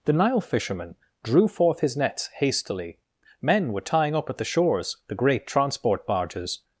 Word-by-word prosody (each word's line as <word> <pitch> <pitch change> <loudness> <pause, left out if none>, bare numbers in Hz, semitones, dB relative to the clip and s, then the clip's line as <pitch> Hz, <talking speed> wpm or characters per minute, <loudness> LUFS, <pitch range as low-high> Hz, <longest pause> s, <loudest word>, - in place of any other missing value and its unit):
The 150 - +3
Nile 220 +9 +3
fisherman 95 - -4 0.3
drew 165 - +5
forth 175 -5 +2
his 150 -4 +1
nets 140 -1 -1
hastily, 90 - -1 0.4
men - - +2
were 100 -1 -4
tying 155 -1 +1
up 155 -1 -2
at - - -11
the - - -3
shores 170 0 +1
the - - -7
great 130 -2 +2
transport 140 0 0
barges. 90 0 -3
140 Hz, 170 wpm, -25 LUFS, 110-160 Hz, 0.4 s, drew